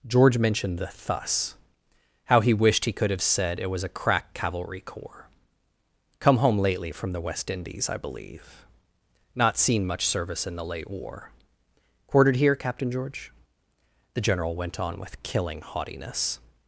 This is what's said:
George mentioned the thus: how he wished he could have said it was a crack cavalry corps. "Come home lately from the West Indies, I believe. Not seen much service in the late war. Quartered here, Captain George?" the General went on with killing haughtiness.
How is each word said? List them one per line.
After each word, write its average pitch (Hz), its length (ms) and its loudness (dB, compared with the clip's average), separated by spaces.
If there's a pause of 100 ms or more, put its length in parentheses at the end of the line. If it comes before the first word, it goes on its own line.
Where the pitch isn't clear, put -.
George 123 320 6
mentioned 107 420 0
the 95 120 -6 (140)
thus: - 500 -4 (680)
how 123 160 6
he 113 120 4
wished 107 320 4
he 110 60 -2
could 101 200 -2
have 95 100 -2
said 87 380 0
it 95 100 -6
was 92 140 -4
a 92 60 -6
crack - 440 -2
cavalry 90 480 -6
corps. - 480 -16 (920)
"Come 139 180 8
home 113 200 4
lately 92 340 0
from 90 200 -6
the - 100 -4
West - 280 -6
Indies, 92 400 -6
I - 80 -4
believe. 55 680 -12 (680)
Not 117 240 2
seen 107 280 2
much 90 200 -2
service 87 400 -2
in 87 100 -6
the 85 80 -8
late 85 260 -8
war. 71 420 -10 (760)
Quartered 135 300 6
here, 139 180 4
Captain 127 360 -4
George?" 127 420 -10 (840)
the 117 60 -2
General 90 340 0
went 85 260 -6
on 87 180 -4
with - 240 -12
killing 80 380 -4
haughtiness. - 800 -8 (260)